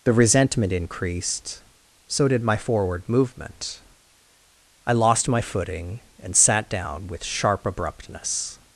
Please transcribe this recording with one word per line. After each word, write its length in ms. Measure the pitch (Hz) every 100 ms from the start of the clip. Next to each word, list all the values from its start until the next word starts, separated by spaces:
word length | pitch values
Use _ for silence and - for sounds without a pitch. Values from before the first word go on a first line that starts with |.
The 100 | -
resentment 600 | 117 113 135 135 - 98
increased, 880 | 90 85 - 92 87 - - - - - _ _ _ _
so 200 | - 139
did 140 | 123
my 160 | 113 107
forward 500 | - 110 95 87 90
movement. 760 | 120 127 - - - - - - _ _ _ _ _ _ _ _ _ -
I 60 |
lost 360 | 117 113 117 -
my 120 | 117
footing 580 | - 101 85 85 87 113 - -
and 160 | -
sat 360 | - - 107 110
down 340 | 98 85 73
with 180 | 92 -
sharp 440 | - - 110 98 -
abruptness. 920 | 92 80 - - 90 - - - - _